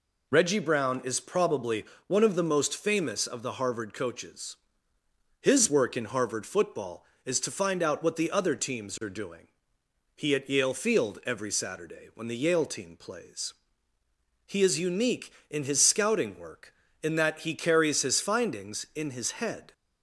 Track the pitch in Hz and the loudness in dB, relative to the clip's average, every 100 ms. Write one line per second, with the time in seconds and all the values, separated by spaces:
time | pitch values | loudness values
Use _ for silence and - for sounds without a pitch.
0 | _ _ _ 143 180 208 147 147 135 127 | _ _ _ 4 4 0 2 2 2 -2
1 | 127 127 - 180 170 143 117 107 - - | -4 -6 -2 0 2 0 0 -4 -4 -20
2 | _ 190 220 175 165 147 131 - 202 208 | _ 2 4 2 2 2 0 -2 -2 0
3 | 143 101 - 123 117 107 127 117 110 - | -2 -4 -6 -6 -8 -2 -2 -2 -8 -6
4 | 127 113 90 - - - _ _ _ _ | -6 -6 -14 -14 -16 -16 _ _ _ _
5 | _ _ _ _ 185 269 214 143 117 127 | _ _ _ _ 4 6 6 4 2 0
6 | 110 127 120 110 - - 208 - 95 85 | -4 0 0 -2 -2 0 0 -4 -10 -12
7 | _ _ - 127 - - 196 185 160 143 | _ _ -4 -4 -4 -2 -2 2 0 2
8 | 165 160 160 196 185 120 - 123 101 - | 0 0 0 0 0 -2 -4 -6 -8 -8
9 | 107 95 95 82 - _ _ _ _ _ | -8 -8 -10 -12 -20 _ _ _ _ _
10 | _ - 151 135 135 135 131 127 226 220 | _ -4 0 0 2 2 2 0 2 2
11 | 110 - - 110 104 - 104 92 85 95 | 2 -4 -6 -4 -4 -4 -4 -10 -14 -16
12 | 80 - 117 117 156 175 127 - 85 85 | -18 -10 -8 -2 0 2 0 -6 -12 -16
13 | - 90 85 - - - _ _ _ _ | -14 -14 -14 -10 -10 -10 _ _ _ _
14 | _ _ _ _ _ 196 190 151 180 180 | _ _ _ _ _ 4 4 4 -2 2
15 | 247 156 - - _ 151 135 139 - - | 2 0 -6 -20 _ -6 0 4 6 6
16 | 208 208 113 90 82 80 - _ _ _ | 2 2 0 -6 -14 -16 -20 _ _ _
17 | 156 160 156 156 165 156 170 160 156 139 | -2 2 2 0 -6 -2 4 4 4 2
18 | 135 - - 226 226 110 98 104 - 151 | 2 0 0 0 0 -4 -10 -10 -10 -8
19 | 156 123 110 - 226 98 - _ _ _ | -6 -4 -6 -4 -6 -6 -14 _ _ _